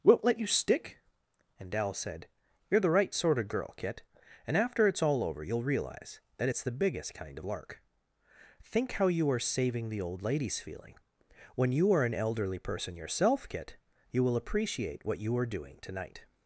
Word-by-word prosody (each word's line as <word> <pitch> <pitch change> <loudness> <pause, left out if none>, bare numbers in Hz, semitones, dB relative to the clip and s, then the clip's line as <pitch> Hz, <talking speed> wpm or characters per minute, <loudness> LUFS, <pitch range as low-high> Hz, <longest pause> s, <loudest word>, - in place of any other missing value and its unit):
won't - - +9
let 240 -1 +4
you 220 - -2
stick!" - - +3 0.6
And 95 -2 -13
Dal 105 -2 -1
said, - - -6 0.4
"You're 210 - +6
the 185 - +3
right 190 +4 +4
sort 160 -3 +3
of 115 -4 -1
girl, - - -4
Kit. - - -6 0.5
And - - +2
after 225 -1 +4
it's 190 -4 +1
all 145 -6 +3
over, 75 -1 -4
you'll 115 +8 -2
realize 135 +1 -3 0.2
that 125 +3 +1
it's 130 - -1
the 125 - -2
biggest 190 +11 -1
kind - - -12
of - - -10
lark. - - -8 0.8
Think 240 +3 -1
how 195 - +3
you 165 -5 +3
are 125 - +1
saving 120 -2 0
the 105 -2 -4
old 90 +1 -6
lady's 130 +1 -1
feeling! - - -14 0.6
When 125 0 +3
you 175 +10 +5
are 160 -10 +5
an 115 - 0
elderly 110 -4 -2
person 90 - -5
yourself, 185 - +1
Kit, - - -9 0.3
you 125 +1 +3
will 125 -1 +3
appreciate 210 - -3
what - - -3
you 110 +3 -1
are 125 0 +1
doing 75 -11 -8
tonight." - - -9
125 Hz, 195 wpm, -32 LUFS, -, 0.8 s, won't